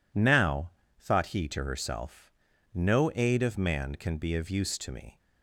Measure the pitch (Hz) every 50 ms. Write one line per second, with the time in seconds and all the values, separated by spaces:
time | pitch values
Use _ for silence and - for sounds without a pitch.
0 | _ _ _ 104 107 127 147 139 101 80 71 71 85 87 _ _ _ _ _ _
1 | - - 110 92 85 - - 104 80 69 - - 67 67 65 - - - 64 55
2 | 60 - - - - _ _ _ _ _ _ _ _ _ - 87 87 98 110 127
3 | 151 160 - - 120 120 123 117 123 120 104 98 95 87 78 71 67 67 73 -
4 | - 85 82 76 82 82 82 82 80 85 95 98 95 - - - - - 65 57
5 | 52 - - _ _ _ _ _